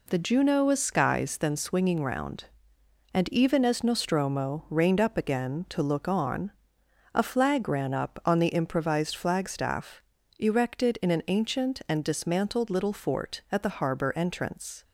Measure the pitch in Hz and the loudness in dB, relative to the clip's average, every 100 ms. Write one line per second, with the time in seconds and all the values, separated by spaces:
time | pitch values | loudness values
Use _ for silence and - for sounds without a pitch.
0 | - 180 170 247 277 285 277 277 - - | -2 -2 2 2 4 4 2 2 0 2
1 | 131 127 135 - 156 147 - 185 185 170 | 2 2 -2 -2 -2 -2 -2 0 2 0
2 | 139 92 71 - - - _ _ _ _ | -2 -4 -6 -10 -16 -20 _ _ _ _
3 | _ 190 175 240 262 285 240 240 233 233 | _ -2 0 2 4 4 2 2 0 0
4 | - 156 139 139 135 151 - 156 175 190 | 0 0 2 0 -2 -6 -2 2 4 4
5 | 220 - 151 131 127 147 185 - 143 143 | 2 0 -2 -2 -2 -6 -6 -2 0 0
6 | - 190 135 - 190 _ _ _ _ _ | 0 -2 -2 -4 -6 _ _ _ _ _
7 | _ - 220 254 269 285 196 143 135 131 | _ 0 0 2 2 2 0 -2 0 -2
8 | 131 - - 170 170 175 165 170 160 151 | -4 -2 2 4 4 2 0 -2 0 0
9 | 156 - 175 185 190 - 127 - - - | -2 -2 -2 -2 -2 -4 -4 -4 -8 -20
10 | _ _ _ _ 214 220 240 - 240 226 | _ _ _ _ 0 2 0 0 -2 0
11 | 180 165 - 196 220 262 262 262 - 156 | 0 0 2 0 0 -2 -2 -4 -2 -2
12 | 151 151 - 175 208 240 233 185 202 202 | 0 -2 0 0 0 -2 0 0 -2 -2
13 | - 131 - - _ 202 208 - 139 131 | -4 -4 -4 -12 _ -2 -2 -2 -2 0
14 | 135 160 175 - - - - - _ | -2 0 -2 -2 -8 -8 -14 -14 _